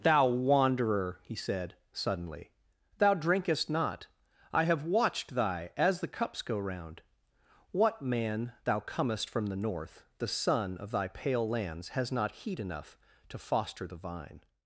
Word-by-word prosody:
"Thou 150 -5 +8
Wanderer!" 125 -7 +3
he 115 - -9
said, 95 -3 -3 0.2
suddenly. 85 -5 -4 0.4
"Thou 205 -1 +7
drinkest 170 -2 +2
not: 160 +1 -1 0.4
I 160 - +4
have 165 -3 +3
watched 190 - +1
thy 90 -8 0
as 180 -1 +4
the - - -2
cups 235 - -3
go 115 - -3
round; 90 -5 -7 0.7
what, 215 0 +3
man, 120 -2 -1
thou 105 - +2
comest 110 +1 -2
from 115 -3 -1
the 100 - -3
North, 95 -6 -5
the - - -3
sun 95 -2 +1
of 100 +1 -10
thy 100 -4 0
pale 120 +4 -1
lands 90 -7 -3
has 130 -2 -2
not 115 -5 0
heat 200 -5 -7
enough 85 -7 -7 0.3
to - - -9
foster - - -2
the 90 - -12
vine. 85 -3 -10
115 Hz, 155 wpm, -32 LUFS, 95-145 Hz, 0.7 s, Thou